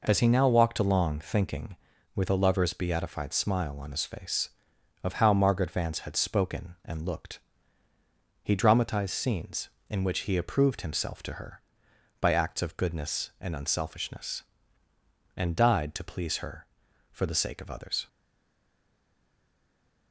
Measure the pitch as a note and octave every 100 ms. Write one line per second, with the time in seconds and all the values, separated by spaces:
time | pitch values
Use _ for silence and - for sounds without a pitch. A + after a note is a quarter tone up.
0 | - G#2 A#2 B2 C3+ A#2 A#2 - G2 F#2+
1 | E2+ D2+ - G#2+ F#2+ C#2+ B1 - _ _
2 | _ - F#2 F#2+ F#2+ F#2 F2+ - F2 E2
3 | E2+ - C#2+ - - F#2+ D#2 C#2+ D2 C#2+
4 | - - F2+ - - _ _ _ _ _
5 | F#2+ - A2 G2+ G2 F#2+ F2+ F#2+ E2+ D#2+
6 | - - - G#2 F#2 - F2 - - D#2+
7 | E2+ D#2 - - _ _ _ _ _ _
8 | _ _ _ _ - G2+ A2+ A#2 A#2 G#2
9 | G2 - C3+ F#2+ F2 - - _ _ G2+
10 | F#2+ F2+ - F2+ - - C#3 - D#2+ -
11 | - - - - - - _ _ _ _
12 | _ _ F2+ E2 E2 - E2+ - F2+ E2
13 | D2+ - - _ G2 D2+ C#2 - D#2+ -
14 | - - - - _ _ _ _ _ _
15 | _ _ _ - F2+ E2 A#2+ G2+ D#2 -
16 | - - E2 - C#2+ D#2+ _ _ _ _
17 | _ - F2 E2 - - - - - -
18 | - _ _ _ _ _ _ _ _ _
19 | _ _ _ _ _ _ _ _ _ _
20 | _